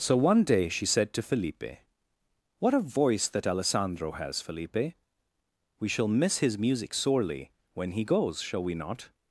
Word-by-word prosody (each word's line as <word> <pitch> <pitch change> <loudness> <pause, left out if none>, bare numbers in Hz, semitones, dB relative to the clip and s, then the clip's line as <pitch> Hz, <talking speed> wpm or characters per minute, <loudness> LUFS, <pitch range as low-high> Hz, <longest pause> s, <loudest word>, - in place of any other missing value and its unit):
So 130 -3 +4
one 205 - +6
day 90 - +3
she - - -2
said - - +3
to - - -1
Felipe: - - -3 0.9
"What 240 +5 +2
a 280 - +5
voice 125 - +2
that 105 - -4
Alessandro 90 -3 -1
has, - - -5
Felipe. 80 -1 -5 0.8
We 105 - -3
shall 105 +4 0
miss 170 - +2
his 125 -8 +1
music 115 +1 -1
sorely 105 - 0 0.2
when 90 0 -5
he 110 +4 -3
goes, 105 - 0
shall 90 - -4
we 90 -1 -3
not?" 80 -2 -8
105 Hz, 170 wpm, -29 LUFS, 90-130 Hz, 0.9 s, one